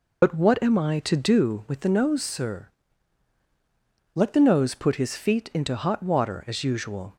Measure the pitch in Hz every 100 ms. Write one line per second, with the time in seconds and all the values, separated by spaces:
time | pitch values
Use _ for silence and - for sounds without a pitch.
0 | _ _ 180 160 180 247 240 214 151 156
1 | - 156 131 233 123 107 107 139 185 196
2 | 277 294 - - 120 92 98 _ _ _
3 | _ _ _ _ _ _ _ _ _ _
4 | _ 160 214 294 277 160 131 - 151 139
5 | 127 - - 226 - 165 139 120 170 214
6 | 185 156 110 92 - 113 139 120 110 101
7 | 92